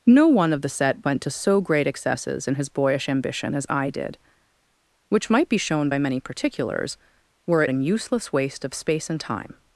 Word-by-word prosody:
No 270 +6 +10
one 180 - +5
of 145 - -2
the 140 - -3
set 135 0 0
went 140 -2 0
to - - -3
so 195 +8 +2
great 155 -6 +2
excesses - - -3
in 130 - 0
his 140 -1 -4
boyish 140 0 0
ambition 135 -3 -2
as 140 -1 -3
I 140 0 0
did; - - -7 0.9
which 215 +2 +1
might 290 +10 +4
be 230 - +3
shown 155 -6 0
by 140 -1 0
many 135 -2 0
particulars, 295 - -4 0.5
were 165 -3 +4
it 155 - +3
an 130 +1 0
useless 220 - -1
waste 135 0 -2
of 135 - -7
space 155 +1 -2
and 160 -2 -4
time. - - -7
145 Hz, 205 wpm, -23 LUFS, 140-195 Hz, 0.9 s, No